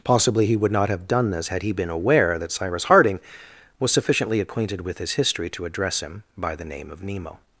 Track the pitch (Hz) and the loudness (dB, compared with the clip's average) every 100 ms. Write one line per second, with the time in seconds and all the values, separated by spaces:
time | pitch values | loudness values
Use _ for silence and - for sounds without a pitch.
0 | - 123 - 110 107 110 104 104 101 95 | 4 4 4 4 2 2 2 2 0 -2
1 | 92 123 117 85 82 92 101 98 85 82 | 0 0 0 -2 -4 -4 -2 -2 -2 -2
2 | 101 151 87 85 82 - 95 87 - 190 | 4 4 4 0 -4 -4 -4 -4 6 6
3 | 123 95 - - - - - _ 127 - | 6 0 -10 -20 -20 -20 -20 _ 0 2
4 | - 143 110 110 95 - 107 95 90 87 | 2 0 0 -2 -2 -4 -4 -4 -8 -8
5 | 85 - 135 - 85 - 87 85 95 - | -4 -2 -2 -2 -6 -6 -8 -4 -2 -2
6 | 78 95 - - 87 78 80 71 76 80 | -6 -12 -16 -8 -6 -6 -10 -10 -12 -12
7 | 98 98 82 - _ _ | -8 -8 -10 -14 _ _